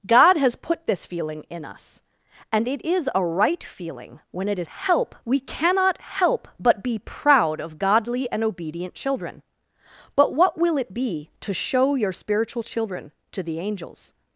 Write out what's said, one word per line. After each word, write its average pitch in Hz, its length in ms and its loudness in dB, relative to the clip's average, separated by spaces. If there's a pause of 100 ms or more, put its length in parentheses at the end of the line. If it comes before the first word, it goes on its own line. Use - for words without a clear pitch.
God 277 320 8
has 269 180 2
put - 320 -4
this 202 180 0
feeling 156 460 -4
in 165 160 -8
us, - 360 -8 (500)
and 226 160 0
it 269 180 -4
is 320 280 0
a 185 120 2
right 196 380 0
feeling 143 560 -12 (120)
when 190 160 -4
it 202 100 0
is 175 120 -6
help. - 480 0 (100)
We 254 140 0
cannot 370 600 0
help - 480 0 (120)
but 196 240 2
be 233 160 -2
proud 180 600 2
of 156 180 -8
godly 233 520 0
and 220 120 -2
obedient 175 520 -4
children; 208 480 -4 (720)
but 277 180 6
what 320 260 4
will 330 180 2
it 247 160 -4
be 190 380 -4 (100)
to 202 120 -4
show 269 420 2
your 202 180 0
spiritual 220 500 -2
children, 190 480 -6 (200)
to 185 120 -6
the 160 160 -4
angels? 180 540 -6 (240)